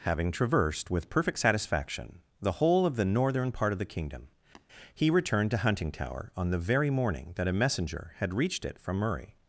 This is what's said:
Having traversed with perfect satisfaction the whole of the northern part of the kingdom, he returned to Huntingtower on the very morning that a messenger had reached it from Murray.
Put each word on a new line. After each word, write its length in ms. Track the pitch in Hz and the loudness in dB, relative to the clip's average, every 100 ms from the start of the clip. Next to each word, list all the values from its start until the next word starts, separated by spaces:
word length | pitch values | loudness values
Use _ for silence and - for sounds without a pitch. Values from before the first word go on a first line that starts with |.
Having 300 | - 80 85 | 0 0 0
traversed 580 | - 120 147 78 - - | 0 2 4 2 -2 -2
with 220 | 87 - | -2 0
perfect 260 | - 170 - | 0 0 2
satisfaction 840 | 117 107 - 80 69 - 57 - _ _ | 2 2 0 -2 -2 -10 -12 -16 _ _
the 220 | 98 - | -2 2
whole 240 | 160 180 | 4 4
of 100 | 180 | 2
the 80 | 120 | 2
northern 480 | 95 107 131 131 127 | 2 4 2 0 -2
part 220 | - 104 | 0 0
of 60 | 98 | 0
the 120 | 98 | -4
kingdom, 380 | - 76 65 62 _ _ - _ - - | -4 -6 -8 -16 _ _ -20 _ -20 -20
he 160 | - 156 | 0 4
returned 400 | 175 180 104 107 | 4 4 2 2
to 60 | 107 | 2
Huntingtower 720 | 117 98 78 - 64 64 - - | 2 0 -2 -4 -8 -8 -10 -2
on 140 | 90 | 0
the 80 | 87 | 0
very 300 | 85 131 147 | 2 2 2
morning 440 | 135 120 73 71 | 0 0 -2 -6
that 140 | 90 92 | -2 0
a 40 | |
messenger 600 | 95 131 - 82 80 - - | 2 0 0 -4 -6 -10 -6
had 140 | 95 | -4
reached 320 | 95 180 - | 0 -2 -4
it 140 | 76 - | -8 -8
from 160 | - | -4
Murray. 400 | 95 110 73 - _ | -2 -2 -4 -8 _